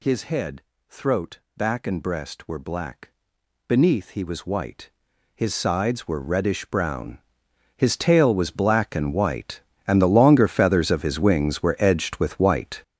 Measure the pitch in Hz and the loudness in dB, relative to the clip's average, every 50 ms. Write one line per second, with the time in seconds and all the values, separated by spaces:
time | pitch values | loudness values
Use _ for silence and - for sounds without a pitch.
0 | _ 139 131 113 - - 160 143 98 76 71 67 _ _ _ _ _ _ - - | _ -2 -4 -4 -4 -6 -6 -6 -6 -8 -10 -14 _ _ _ _ _ _ -20 -6
1 | - 139 127 101 85 - - _ _ _ _ - 104 110 117 123 - 110 95 85 | -4 -2 -2 -2 -4 -8 -14 _ _ _ _ -6 -4 -4 -4 -4 -4 -6 -6 -4
2 | 76 92 87 78 71 - - - - - 82 73 69 82 85 87 85 69 - _ | -4 -4 -6 -6 -8 -12 -16 -18 -12 -12 -12 -10 -8 -8 -8 -8 -8 -10 -12 _
3 | - _ _ _ _ _ _ _ _ _ _ _ _ _ 123 123 156 185 147 104 | -20 _ _ _ _ _ _ _ _ _ _ _ _ _ 2 4 4 2 2 -2
4 | - - - 107 92 85 87 - - - 98 98 71 57 - - - _ _ _ | -6 -10 -10 -8 -8 -6 -8 -10 -6 -6 -6 -6 -6 -8 -14 -18 -20 _ _ _
5 | _ _ _ _ _ _ _ _ 117 107 - - - 104 87 92 101 117 123 120 | _ _ _ _ _ _ _ _ -6 -4 -4 -4 -4 -2 -2 -2 -2 -4 -4 -6
6 | - - 80 71 67 71 87 95 92 101 92 - - _ - 101 87 78 71 62 | -6 -8 -6 -6 -4 -4 -4 -2 -2 -2 -4 -4 -8 _ -4 -4 -2 -2 -6 -8
7 | 57 58 58 - _ _ _ _ _ _ _ _ _ _ _ _ 131 120 - - | -10 -14 -16 -18 _ _ _ _ _ _ _ _ _ _ _ _ -2 -2 -2 -2
8 | - - 170 165 151 127 107 92 87 78 - - 98 104 110 113 104 _ - 78 | 0 2 4 4 4 4 2 0 -2 -2 -2 -2 0 2 2 2 0 _ -4 -4
9 | 76 71 71 92 104 85 67 55 52 - - - _ _ _ _ _ - 101 98 | -4 -2 -2 -2 -2 -2 -4 -6 -10 -14 -18 -20 _ _ _ _ _ 2 4 4
10 | 95 90 98 113 127 147 147 127 113 95 - - 104 92 95 87 78 - 90 76 | 4 6 6 6 8 8 8 6 4 2 2 2 2 4 4 2 2 0 -2 -2
11 | 78 76 69 78 87 104 92 76 73 76 73 - - 85 80 - 104 98 92 82 | -2 -4 -4 0 2 2 2 2 0 -2 -4 -2 -2 -4 0 2 2 2 2 2
12 | - - - - 85 78 - - 95 95 85 64 - _ - - _ _ _ | -2 -8 -4 -4 -4 -4 0 0 2 2 2 0 -6 _ -18 -20 _ _ _